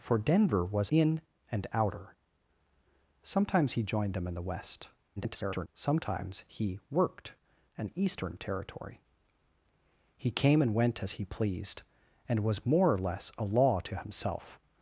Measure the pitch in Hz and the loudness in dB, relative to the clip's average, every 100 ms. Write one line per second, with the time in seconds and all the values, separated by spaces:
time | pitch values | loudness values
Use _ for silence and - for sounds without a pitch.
0 | - 113 107 185 202 101 90 104 104 156 | 2 2 4 4 6 4 2 0 2 4
1 | 156 160 _ _ _ 101 - 113 107 92 | 4 0 _ _ _ -4 -2 0 0 -2
2 | 95 _ _ _ _ _ _ _ _ _ | -14 _ _ _ _ _ _ _ _ _
3 | _ _ - 196 202 185 143 - 104 107 | _ _ -2 0 2 4 2 0 0 0
4 | 104 95 90 87 90 90 - - - _ | -2 -2 -4 -4 -6 -6 -6 -10 -12 _
5 | _ 104 110 - 98 92 85 - - 160 | _ -8 -6 -4 -4 -4 -6 -4 0 0
6 | - 90 92 - - - 104 95 _ 147 | -2 -6 -6 -10 -12 -6 -4 -4 _ 0
7 | 175 - - - _ _ _ - 104 - | 0 -2 -18 -20 _ _ _ -8 -8 -2
8 | 196 - 90 82 - 95 98 - - - | -4 -2 -6 -6 -6 -6 -6 -12 -14 -16
9 | _ _ _ _ _ _ _ _ _ _ | _ _ _ _ _ _ _ _ _ _
10 | _ _ 123 - 139 151 131 107 120 - | _ _ -4 2 4 6 4 2 2 0
11 | 98 - 98 - 107 87 92 - - _ | -6 -6 -8 -4 -2 -2 -6 -8 -10 _
12 | _ _ - 113 107 104 120 160 185 98 | _ _ -4 0 0 -2 2 4 4 4
13 | 92 85 - - 104 110 135 95 - 98 | 0 -2 -6 -4 0 4 4 2 -4 -8
14 | 104 - 104 85 - - _ _ | -4 -2 -2 -4 -10 -20 _ _